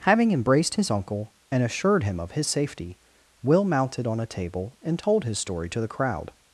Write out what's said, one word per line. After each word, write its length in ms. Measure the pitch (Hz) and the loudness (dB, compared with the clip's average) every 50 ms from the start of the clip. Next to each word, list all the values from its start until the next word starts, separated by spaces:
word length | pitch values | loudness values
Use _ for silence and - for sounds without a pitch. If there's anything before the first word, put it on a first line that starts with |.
Having 300 | - 185 208 226 233 226 | 4 4 4 4 4 4
embraced 440 | 196 135 107 127 131 147 170 - - | 2 2 4 4 4 4 4 2 0
his 140 | - 202 - | -2 0 0
uncle 420 | 107 101 95 - 104 104 104 - _ _ _ _ | 0 -2 -2 -4 -4 -6 -6 -8 _ _ _ _
and 100 | 135 127 | 0 0
assured 420 | 123 117 - - - 190 208 190 107 | 0 0 -2 0 2 2 2 4 2
him 160 | 101 95 87 | 0 -2 -4
of 120 | 85 - | -6 -6
his 160 | - 151 147 | -4 -4 -4
safety, 500 | - - 147 147 - - - 87 87 90 _ _ _ _ _ _ _ _ _ - | -2 0 -2 -2 -4 -6 -10 -12 -12 -12 _ _ _ _ _ _ _ _ _ 2
Will 220 | 127 156 185 202 | 4 4 4 4
mounted 420 | 190 160 135 135 127 - - 117 | 4 2 2 2 0 -2 -4 -2
on 100 | 120 110 | -2 -2
a 80 | 113 113 | -2 -4
table 520 | - - - 90 85 - 92 92 113 - _ | -4 -4 -6 -6 -4 -4 -6 -6 -6 -10 _
and 160 | - 160 165 | -6 -4 -4
told 280 | 170 - 208 214 220 156 | -2 0 2 2 2 2
his 120 | 113 104 | -2 -4
story 300 | - - - 92 82 82 | -4 -4 -4 -4 -4 -4
to 140 | 87 - 117 | -4 -4 -4
the 100 | 113 107 | -4 -4
crowd. 400 | - - 135 131 104 73 - - - _ _ _ | -2 -2 -2 -2 -2 -4 -8 -12 -16 _ _ _